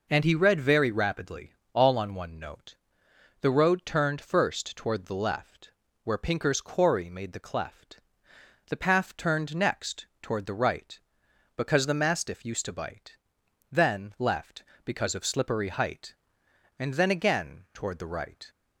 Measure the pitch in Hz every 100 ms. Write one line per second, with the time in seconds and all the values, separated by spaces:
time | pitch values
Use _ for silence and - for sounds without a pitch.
0 | _ 151 160 160 196 180 131 151 131 107
1 | 101 - 95 78 - _ _ 120 131 123
2 | 104 95 85 80 78 78 - - _ _
3 | _ _ _ _ 139 131 160 185 - 160
4 | 143 143 - 180 104 - - - - 90
5 | 90 95 107 78 - _ - _ _ _
6 | - 107 - 165 147 135 - - 180 110
7 | 87 90 95 90 - 127 87 _ _ -
8 | _ _ _ - - _ _ - 185 185
9 | 185 - 175 156 151 160 196 - - -
10 | - _ - 110 95 101 120 85 _ -
11 | _ _ _ _ _ - - 147 135 147
12 | 151 170 - - 117 113 - 87 80 -
13 | - _ _ _ _ _ _ 135 156 101
14 | 101 - 123 82 - - _ - - -
15 | 101 92 - 139 127 113 98 92 104 -
16 | - _ _ _ _ _ _ _ 135 135
17 | 190 185 208 127 76 76 - - 101 87
18 | 82 82 71 - - _ _ _